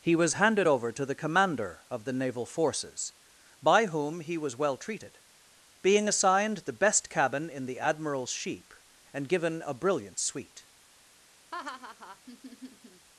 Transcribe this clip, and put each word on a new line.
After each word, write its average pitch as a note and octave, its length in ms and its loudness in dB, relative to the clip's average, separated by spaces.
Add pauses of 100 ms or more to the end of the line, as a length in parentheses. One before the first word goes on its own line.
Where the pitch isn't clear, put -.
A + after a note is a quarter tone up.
He E3+ 140 4
was D#3+ 180 4
handed G3+ 340 4
over A#2 280 2
to C#3 120 -4
the B2+ 160 -6
commander D3+ 680 0
of A#2 140 -8
the C3+ 80 -4
naval B2+ 320 -4
forces, - 680 -4 (480)
by F#3+ 260 6
whom D#3 340 -4
he E3 160 -6
was D3 180 -4
well C#3 220 0
treated, D#3+ 420 -12 (640)
being G#3 240 6
assigned G3+ 520 4
the - 140 -6
best F#3+ 360 2
cabin C#3+ 400 0
in C3+ 160 -8
the B2 160 -6
admiral's D3 500 -2
sheep - 420 -8 (400)
and C#3 160 -6
given E3 380 0
a C#3+ 60 -6
brilliant B2+ 440 -2
suite. - 520 -8 (2500)